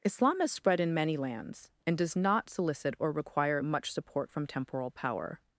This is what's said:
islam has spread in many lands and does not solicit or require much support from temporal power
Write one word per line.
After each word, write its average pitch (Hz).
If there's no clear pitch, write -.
islam 277
has 330
spread 185
in 170
many 156
lands 131
and 170
does 165
not 196
solicit 147
or 156
require 147
much 147
support -
from 147
temporal 131
power 104